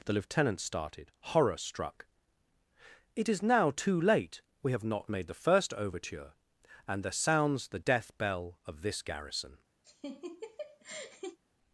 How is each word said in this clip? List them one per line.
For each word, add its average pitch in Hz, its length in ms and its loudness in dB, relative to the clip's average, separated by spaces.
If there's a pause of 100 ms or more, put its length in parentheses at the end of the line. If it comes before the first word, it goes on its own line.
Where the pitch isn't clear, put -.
The 104 80 -2
lieutenant 104 460 0
started, 76 600 -8
horror 117 380 4
struck. - 500 -8 (1080)
"It 226 140 0
is 196 140 0
now 214 280 6
too 180 280 2
late! 165 420 2 (220)
We 135 80 2
have 113 120 0
not 107 260 -2
made 95 200 -2
the 87 60 -8
first 190 400 4
overture, 87 600 -6 (540)
and 98 160 -2
there 95 80 -4
sounds 147 560 2
the 95 120 -8
death 117 400 0
bell 90 480 -4
of 78 160 -12
this 98 200 -4
garrison! 73 580 -10 (2250)